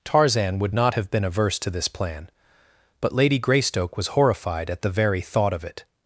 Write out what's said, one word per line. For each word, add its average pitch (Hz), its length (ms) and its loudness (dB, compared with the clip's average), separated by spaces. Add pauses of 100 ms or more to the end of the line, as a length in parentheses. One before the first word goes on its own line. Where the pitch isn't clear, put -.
Tarzan 113 560 2
would 98 140 0
not 120 240 2
have 104 160 -4
been 104 160 0
averse 95 340 0
to - 120 -4
this 87 180 -4
plan; 82 400 -8 (720)
but - 120 -2
Lady 139 260 2
Greystoke 123 580 0
was 95 120 -6
horrified 98 600 0
at 87 120 -6
the 104 80 -2
very 95 320 0
thought 101 320 0
of 85 100 -8
it. - 220 -14 (200)